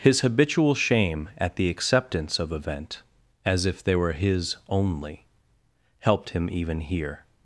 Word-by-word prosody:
His 135 0 +6
habitual 145 +4 +4
shame 95 - +2
at 90 -1 -3
the 95 -2 +2
acceptance 90 -3 +1
of 85 -1 -4
event 75 -1 -7 0.4
as 95 0 +2
if 95 0 -4
they 95 - +2
were 85 -2 +1
his 95 -1 0
only, 85 -7 -3 0.7
helped - - +1
him 85 -1 -2
even 85 -3 -4
here. 75 -3 -6
90 Hz, 145 wpm, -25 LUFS, 80-100 Hz, 0.7 s, His